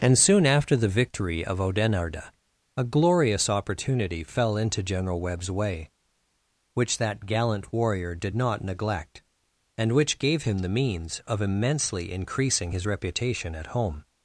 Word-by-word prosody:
And 125 Hz, +1 st, +7 dB
soon 195 Hz, -1 st, +9 dB
after 145 Hz, +1 st, +5 dB
the 115 Hz, -4 st, +2 dB
victory 95 Hz, -6 st, -1 dB
of 95 Hz, -1 st, -3 dB
Oudenarde, 95 Hz, -5 st, 0 dB, 0.5 s
a 130 Hz, -, 0 dB
glorious 150 Hz, -, +4 dB
opportunity 100 Hz, -3 st, -2 dB
fell 110 Hz, +5 st, 0 dB
into 110 Hz, -1 st, -1 dB
General 95 Hz, -2 st, -3 dB
Webb's 90 Hz, +1 st, -5 dB
way, 95 Hz, -5 st, -4 dB, 0.8 s
which 120 Hz, -2 st, +1 dB
that 105 Hz, -3 st, -3 dB
gallant 110 Hz, -1 st, -1 dB
warrior 100 Hz, -7 st, -1 dB
did 95 Hz, +4 st, -6 dB
not 115 Hz, -4 st, -1 dB
neglect, 95 Hz, -3 st, -5 dB, 0.6 s
and 115 Hz, 0 st, +1 dB
which 145 Hz, +2 st, +3 dB
gave 145 Hz, +2 st, +1 dB
him 100 Hz, -4 st, -1 dB
the 90 Hz, -, -3 dB
means 95 Hz, -, -2 dB
of 110 Hz, -3 st, -2 dB
immensely 105 Hz, -, -1 dB
increasing 95 Hz, 0 st, 0 dB
his 90 Hz, +2 st, -4 dB
reputation 95 Hz, -2 st, -3 dB
at 80 Hz, +1 st, -10 dB
home. 95 Hz, -12 st, -4 dB
105 Hz, 145 wpm, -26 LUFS, 90-120 Hz, 0.8 s, soon